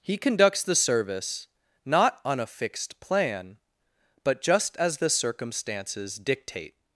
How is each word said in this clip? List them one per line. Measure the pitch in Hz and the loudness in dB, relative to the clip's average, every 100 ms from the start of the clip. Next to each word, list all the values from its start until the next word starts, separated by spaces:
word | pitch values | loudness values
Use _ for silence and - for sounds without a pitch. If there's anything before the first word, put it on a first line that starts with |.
He | - 202 | -4 -2
conducts | 277 208 196 - | 0 6 6 6
the | - | 0
service | 175 - 117 98 95 - - - _ _ _ | 2 4 2 0 -6 -6 -10 -12 _ _ _
not | 131 160 233 - | 0 4 4 2
on | - 135 | -4 -2
a | 113 | -4
fixed | - 113 - - - | -6 -6 -6 -12 -12
plan, | - 190 156 101 92 104 _ _ _ _ _ _ | -2 0 0 -4 -10 -20 _ _ _ _ _ _
but | 139 131 | -2 0
just | - 196 - - | 2 2 2 -2
as | 170 151 | -2 0
the | 160 | 0
circumstances | - 120 - 117 - - 104 98 107 101 107 | 0 -2 -4 -8 -6 -6 -8 -8 -10 -10 -6
dictate. | 101 131 - 95 78 _ _ | -2 -4 -4 -12 -12 _ _